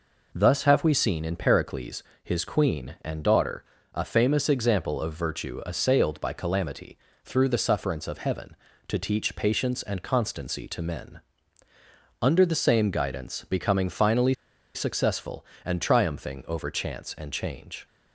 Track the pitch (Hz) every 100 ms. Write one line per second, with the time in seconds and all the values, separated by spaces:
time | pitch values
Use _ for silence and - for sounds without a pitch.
0 | _ _ _ 87 104 143 143 147 160 143
1 | 120 82 80 85 131 101 78 69 62 -
2 | - _ - 90 - - 147 76 62 -
3 | - 80 78 107 71 - _ _ _ -
4 | 87 120 127 147 - 135 117 104 78 71
5 | 82 80 82 76 67 65 - 82 - 135
6 | 92 82 67 - 87 95 82 67 - -
7 | _ _ - 131 131 120 - 107 98 82
8 | 82 73 139 123 - - _ _ - 98
9 | - 104 - - 104 107 127 123 - 101
10 | - 127 110 - 65 - 60 - 82 76
11 | - - _ _ _ _ _ _ - _
12 | _ _ 123 170 175 156 - 113 107 80
13 | 71 67 65 - - 95 - 95 92 -
14 | 107 117 127 131 _ _ _ - 123 -
15 | 117 - - - _ - - 90 - 123
16 | 90 71 - 67 - 82 76 - 78 65
17 | - - 76 - 90 65 50 - - _
18 | _